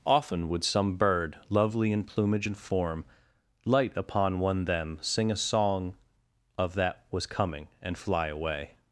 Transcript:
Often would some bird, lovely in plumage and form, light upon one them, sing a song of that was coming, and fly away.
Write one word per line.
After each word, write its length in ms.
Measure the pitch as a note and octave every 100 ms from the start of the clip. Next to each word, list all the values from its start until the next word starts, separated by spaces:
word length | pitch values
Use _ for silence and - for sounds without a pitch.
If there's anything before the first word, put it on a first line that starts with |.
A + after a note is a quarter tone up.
Often 440 | - C#3+ - F2 E2
would 140 | E2+
some 340 | - G#2 G2 F#2
bird, 400 | G2+ F2+ D#2+ - -
lovely 420 | G#2 A2 A2+ A2
in 120 | G#2
plumage 440 | G2 - G#2 G#2 G#2+
and 100 | G2+
form, 500 | - F#2+ F2 D#2+ - - _ _ _ _ A#2
light 300 | C3 A#2+ -
upon 440 | - G#2 F#2+ F#2
one 240 | F#2+ F#2+
them, 340 | F2+ E2+ D#2+ D#2+
sing 280 | - - A2
a 60 | G#2
song 600 | - A2 G2+ G2 F2+ - _ _ _ _ _ -
of 160 | F2+
that 320 | F#2+ F#2 - _
was 140 | F#2+ -
coming, 420 | - F#2+ D2 D2+ _
and 160 | F2+ F2
fly 320 | - F2 D#2+
away. 500 | D2+ D#2+ D2 - - _